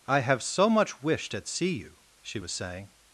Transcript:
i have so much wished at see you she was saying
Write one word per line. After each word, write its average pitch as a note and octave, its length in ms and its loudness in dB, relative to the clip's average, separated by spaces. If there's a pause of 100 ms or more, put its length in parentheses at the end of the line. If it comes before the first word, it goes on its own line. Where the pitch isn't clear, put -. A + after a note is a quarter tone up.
i C3+ 120 4
have C3 220 2
so - 280 2
much A3 340 2
wished D3 300 -2
at G2+ 140 -6
see F3 300 -2
you - 220 -12 (220)
she - 180 -10
was F2+ 140 -8
saying F#2 380 -8 (240)